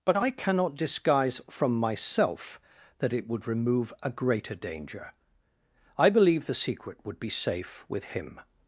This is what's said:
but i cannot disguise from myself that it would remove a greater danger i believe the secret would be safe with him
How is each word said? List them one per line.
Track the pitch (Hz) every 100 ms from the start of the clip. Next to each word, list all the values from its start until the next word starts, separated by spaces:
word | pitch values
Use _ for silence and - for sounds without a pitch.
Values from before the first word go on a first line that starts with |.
but | -
i | 190 254
cannot | - - 185 180
disguise | 143 156 - - 139 131 - -
from | - 135 117
myself | 113 107 - - 143 85 - - _ - - _
that | 127
it | 120 110
would | 113 117
remove | 113 120 123 117 -
a | 131
greater | - 127 110 -
danger | 101 90 78 73 101 - _ _ _ _ _ _ _ _ -
i | 170
believe | 214 185 160 -
the |
secret | 127 - 113 - 85
would | 104 -
be | 110
safe | - - 90 92 - -
with | 101
him | - - 76 - - _